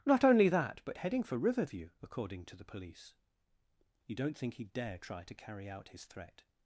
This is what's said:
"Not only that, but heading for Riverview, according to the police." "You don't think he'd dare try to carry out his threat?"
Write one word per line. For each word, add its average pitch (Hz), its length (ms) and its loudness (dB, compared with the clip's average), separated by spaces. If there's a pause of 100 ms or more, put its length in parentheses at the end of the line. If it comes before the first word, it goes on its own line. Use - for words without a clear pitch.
"Not 269 180 6
only 226 260 10
that, 160 360 0
but - 120 -8
heading 240 260 -2
for - 140 -4
Riverview, 135 520 -2 (120)
according 92 440 -8
to - 100 -18
the 92 100 -18
police." - 500 -16 (920)
"You 113 80 -8
don't 143 220 -4
think 120 180 -6
he'd 107 180 -12
dare 113 240 -6
try 90 260 -10
to - 100 -16
carry 101 360 -12
out 95 200 -12
his - 160 -18
threat?" - 380 -16 (220)